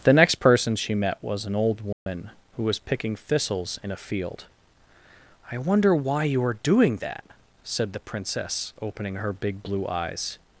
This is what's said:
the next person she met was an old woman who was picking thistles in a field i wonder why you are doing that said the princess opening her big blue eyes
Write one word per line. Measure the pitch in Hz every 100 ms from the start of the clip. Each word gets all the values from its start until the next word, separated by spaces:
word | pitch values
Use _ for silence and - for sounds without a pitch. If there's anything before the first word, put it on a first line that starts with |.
the | -
next | 143 170
person | - 131 123 -
she | 110 -
met | 107 98 -
was | 113 104
an | 101
old | 101 110 107
woman | 104 101 95 90 92 - _ -
who |
was | 110 104
picking | - 131 110 104 -
thistles | 151 - 98 87 -
in | 101
a | 95
field | - 104 87 - - _ _ _ _ _ _ - - _ -
i | 123
wonder | 143 208 202
why | 165 135 143
you | 151 131
are | 123 110
doing | 139 220 196 107
that | 73 - - - _ _
said | - - 107
the | 101
princess | - 107 95 110 95 - - -
opening | 107 - 101 95
her | 104
big | 92 101 98
blue | 98 98 92
eyes | 90 85 90 - - _ _